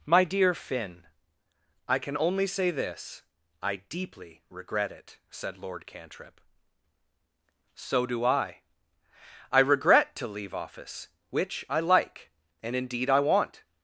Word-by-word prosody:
"My 175 Hz, +4 st, +7 dB
dear 185 Hz, 0 st, +3 dB
Finn, 95 Hz, -, -6 dB, 0.8 s
I -, -, +2 dB
can 140 Hz, +1 st, -5 dB
only 185 Hz, +6 st, +1 dB
say 190 Hz, -2 st, 0 dB
this 145 Hz, -, -6 dB, 0.4 s
I 100 Hz, -1 st, -1 dB
deeply 100 Hz, -, -10 dB
regret 100 Hz, +3 st, -4 dB
it," -, -, -18 dB
said -, -, -8 dB
Lord -, -, -10 dB
Cantrip. -, -, -16 dB, 1.3 s
"So 125 Hz, 0 st, -1 dB
do 120 Hz, -1 st, -3 dB
I. 125 Hz, -, +1 dB, 0.9 s
I 135 Hz, -, +8 dB
regret 140 Hz, 0 st, +6 dB
to 130 Hz, -, -5 dB
leave 105 Hz, -3 st, -9 dB
office, -, -, -9 dB, 0.2 s
which -, -, -2 dB
I 155 Hz, +3 st, +1 dB
like, 185 Hz, +3 st, +2 dB, 0.3 s
and 115 Hz, +2 st, -5 dB
indeed 125 Hz, +1 st, -2 dB
I 135 Hz, +1 st, +6 dB
want. 145 Hz, -, +1 dB
135 Hz, 130 wpm, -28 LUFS, 105-170 Hz, 1.3 s, I